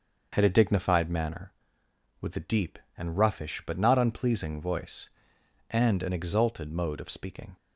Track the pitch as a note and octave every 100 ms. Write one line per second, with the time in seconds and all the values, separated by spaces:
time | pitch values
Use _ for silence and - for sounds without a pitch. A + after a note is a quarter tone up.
0 | _ _ _ - G2+ F#2 G#2+ G2+ - F2
1 | E2 E2+ D#2+ - - _ _ _ _ _
2 | _ _ F2 - E2+ A2 F2+ - _ -
3 | F2 E2+ G#2+ - D2+ - - E2 G#2+ C3
4 | A#2+ - B2 A2+ D#2 D2+ F2 E2+ - -
5 | - _ _ _ _ _ _ A2+ A#2+ F#2+
6 | E2+ F2+ E2+ G#2 A#2 - D2+ E2 E2+ D2
7 | - - F#2+ - - F#2 _